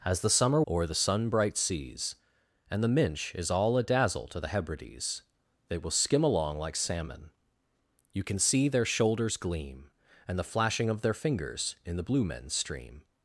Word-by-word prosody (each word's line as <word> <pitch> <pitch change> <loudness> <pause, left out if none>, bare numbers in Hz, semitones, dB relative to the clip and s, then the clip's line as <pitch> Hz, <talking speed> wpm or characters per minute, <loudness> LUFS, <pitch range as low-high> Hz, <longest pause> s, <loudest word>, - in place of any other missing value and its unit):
As 90 0 0
the 110 - +2
summer 135 +7 +6
o'er 85 0 0
the 80 - -7
sun 105 +7 +2
bright 105 -2 +2
seas, 70 -9 -2 0.5
And 100 +2 -2
the 115 - +3
Minch 80 - +1
is 85 -1 -3
all 105 +7 +3
a 125 - +2
dazzle 125 -5 +1
to - - -9
the - - -6
Hebrides; - - -5 0.5
They 85 - -4
will 80 - -8
skim 140 - +4
along 80 - +1
like 80 0 -6
salmon 85 -1 -4 0.8
you 100 0 -4
can 100 0 -4
see 135 +9 +5
their 125 -4 +2
shoulders 110 -1 +2
gleam, 70 -6 -8 0.4
And 90 0 -4
the 90 - -1
flashing 110 +2 0
of 110 0 -3
their 110 -1 +2
fingers 145 -1 -3
in 85 - -7
the 90 - -4
Blue 130 +4 +1
Men's 65 +1 -7
Stream. - - -4
100 Hz, 185 wpm, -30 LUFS, 85-115 Hz, 0.8 s, summer